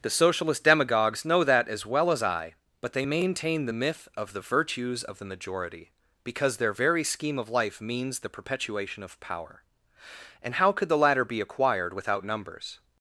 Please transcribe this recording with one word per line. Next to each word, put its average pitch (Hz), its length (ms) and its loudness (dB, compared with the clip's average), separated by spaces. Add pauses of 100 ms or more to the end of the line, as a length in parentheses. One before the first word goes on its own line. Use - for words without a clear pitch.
The 117 80 -6
Socialist 165 540 2
demagogues 120 600 4
know 170 180 4
that 131 240 4
as 104 180 -6
well 143 240 2
as 139 140 2
I, 82 320 -2 (260)
but 120 120 -6
they 135 120 0
maintain 160 600 -2
the 113 80 -4
myth 127 440 -4
of 101 160 -6
the 98 80 -8
virtues 123 640 -2
of - 160 -12
the 101 60 -12
majority, 92 640 -8 (320)
because 123 360 -2
their 110 140 2
very 156 300 2
scheme 147 360 -4
of 110 100 -6
life 113 320 -2
means 123 380 -6
the - 100 -10
perpetuation 104 760 -6
of - 180 -16
power. 85 420 -10 (800)
And 123 120 -6
how 190 160 4
could 196 180 -2
the 156 100 4
latter 139 260 4
be 110 160 -4
acquired 98 540 0
without 98 300 -2
numbers? - 540 -8 (220)